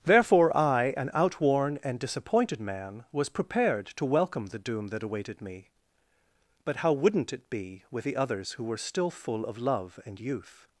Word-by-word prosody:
Therefore 190 -4 +8
I, 135 -4 +4
an 135 0 -3
outworn 145 -4 +3
and 130 -3 -4
disappointed 220 - 0
man, 100 +1 -8
was 145 -2 -1
prepared 205 - +1
to 145 - -1
welcome 150 - +1
the 115 - -9
doom 105 -1 -5
that 110 +1 -6
awaited 105 -2 -7
me, 95 -2 -12 1.0
but - - -2
how 165 - +3
wouldn't 150 - +2
it 125 -1 -11
be 95 -1 -8
with 115 -2 -6
the 140 -1 -3
others 130 -8 -2
who 120 - -9
were 115 -1 -4
still 175 - -2
full 115 -10 -5
of 115 0 -9
love 120 -9 -2
and 100 -3 -13
youth? 125 -3 -8
130 Hz, 180 wpm, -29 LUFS, 110-155 Hz, 1.0 s, Therefore